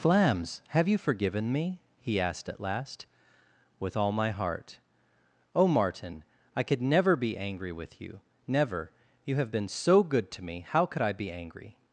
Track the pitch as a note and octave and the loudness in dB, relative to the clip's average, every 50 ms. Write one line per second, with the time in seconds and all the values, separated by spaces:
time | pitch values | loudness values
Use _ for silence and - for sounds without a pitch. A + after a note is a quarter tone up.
0 | - D#3+ F3+ G3+ G3+ D3 G#2 F2 F2 - - - _ _ - D#3+ E3 F#3 G#3+ G3 | 4 4 6 6 6 4 4 2 -2 -6 -10 -14 _ _ 0 2 4 4 2 2
1 | - D#3 B2 G2 G2+ F#2+ F2+ G#2+ A2 A#2 B2+ D3 E3 F#3 F3+ F3 _ _ _ _ | 2 -2 0 2 0 0 0 0 -2 0 -2 -2 -2 -4 -6 -8 _ _ _ _
2 | _ A#2+ G#2+ F#2+ F2+ F2 F2 - - - F2 - G2+ F#2+ G2 A#2 C3+ - - - | _ -2 0 2 0 0 -2 -4 -10 -10 -10 -6 -6 -4 -4 -4 -6 -10 -14 -20
3 | - _ _ _ _ _ _ _ _ _ _ _ _ _ _ _ F#2+ F#2+ - A2 | -20 _ _ _ _ _ _ _ _ _ _ _ _ _ _ _ -6 -4 0 0
4 | G#2 G2+ G#2 A2 A2 A2 G2+ G2+ G2+ F2 E2 - - - - _ _ _ _ _ | 0 0 0 0 -2 -2 -2 -2 -4 -4 -4 -6 -10 -18 -20 _ _ _ _ _
5 | _ _ _ _ _ _ _ _ _ _ _ E3+ F#3 F#3 D#3 A#2+ G2+ F#2 - - | _ _ _ _ _ _ _ _ _ _ _ 2 4 4 4 4 2 2 -2 -6
6 | - F2 E2+ D#2 - _ _ _ _ _ _ C3 B2 - C#3+ A#2+ B2 C3+ D3 F3 | -10 -12 -12 -12 -16 _ _ _ _ _ _ -4 0 0 0 0 2 4 4 4
7 | F3 F#3+ F3 B2+ B2 A2+ G#2 F#2+ G2 G2+ G2 F2 F#2 F2+ E2 E2 E2 - - _ | 4 4 2 2 2 -2 -2 -4 -6 -6 -6 -6 -6 -6 -6 -8 -10 -12 -12 _
8 | F#2 F2+ F#2+ G#2+ _ _ _ _ _ - B2+ C#3+ D3+ B2 F#2 E2+ D#2+ E2 _ _ | -14 -14 -14 -16 _ _ _ _ _ -2 0 0 0 0 -2 -6 -6 -8 _ _
9 | _ _ _ _ _ C#3 C3+ C#3+ C3+ A2 A2 A2 G#2 F#2+ - - - E3+ F#3 G3 | _ _ _ _ _ -4 -2 -2 -2 -2 -2 -4 -4 -4 -6 -2 4 6 6 6
10 | G3+ D#3+ C#3+ A#2+ G2 - - - F#2 E2+ E2+ F2 F2 - - D#3+ F3+ E3+ - - | 6 4 0 0 -2 -2 -2 -2 -2 -2 -2 -8 -8 -2 0 0 0 0 -2 -2
11 | A#2+ G#2 G2 G2+ G#2 F#2 E2+ F2 E2+ E2 - - - G#2+ - _ _ _ | -2 -2 -2 -4 -6 -8 -8 -10 -12 -12 -14 -16 -18 -18 -20 _ _ _